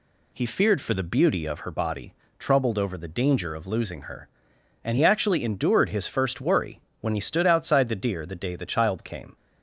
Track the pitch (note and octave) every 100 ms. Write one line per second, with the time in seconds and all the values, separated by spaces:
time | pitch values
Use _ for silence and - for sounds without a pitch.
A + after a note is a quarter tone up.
0 | _ _ _ - A#2+ - G#3+ E3+ - F#2+
1 | E2+ B2 E3 F#2+ D2+ D2+ F2+ E2+ E2 D2+
2 | C2 _ _ _ - C3+ B2+ G#2 G2+ F2+
3 | D#2+ G2 C3+ C3 F2 D#2+ F2+ A2+ G#2+ D#2+
4 | - C2 - _ _ _ _ _ A#2 A#2
5 | E3 G#3 G#3 E3+ A2 G2+ E3 G#3+ G#2+ G#2
6 | - - C3 - C3+ F3 A1 - _ _
7 | A2 G#2+ - E3 F3+ E3 - D3 A#2+ G#2
8 | B2 F2 E2 F#2 F#2 F2 F2+ - A2+ F#2
9 | - D2+ - - _ _